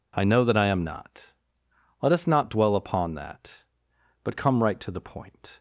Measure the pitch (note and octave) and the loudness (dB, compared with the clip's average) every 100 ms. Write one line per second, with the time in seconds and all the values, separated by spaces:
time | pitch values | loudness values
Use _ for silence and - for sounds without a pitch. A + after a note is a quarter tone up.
0 | _ - G2 A#2+ A#2+ G#2+ G2+ F#2+ E2 - | _ 0 2 4 4 4 2 0 -4 -8
1 | - - - _ _ _ _ _ _ _ | -16 -20 -20 _ _ _ _ _ _ _
2 | C3+ E3+ - D3+ A2 G#2+ G#2+ G2+ - F#2+ | 0 0 2 0 0 2 2 2 -2 -4
3 | E2+ D#2 C#2+ - - - _ _ _ _ | -4 -6 -12 -16 -20 -20 _ _ _ _
4 | _ _ - - C#3 B2+ A2 G2 - F2+ | _ _ -10 -2 0 2 0 -2 -10 -12
5 | - - F#2 _ - - | -12 -18 -18 _ -20 -20